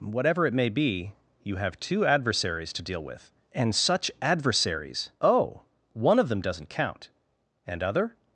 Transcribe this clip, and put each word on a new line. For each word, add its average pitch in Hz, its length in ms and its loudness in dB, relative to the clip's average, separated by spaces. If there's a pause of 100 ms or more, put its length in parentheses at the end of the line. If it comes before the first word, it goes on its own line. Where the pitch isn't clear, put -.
"Whatever 147 460 2
it 113 60 2
may 123 160 4
be, 104 440 0 (300)
you 98 140 -4
have 98 220 -2
two 196 260 0
adversaries 110 680 0
to - 80 -8
deal 87 220 -6
with, 62 280 -14 (220)
and 113 220 0
such - 360 0 (100)
adversaries!" 113 920 0 (100)
"Oh! 202 400 2 (320)
one 143 240 4
of 233 100 2
them 101 140 0
doesn't 87 280 -6
count." - 400 -6 (580)
"And 87 160 -4
other?" 160 320 0 (200)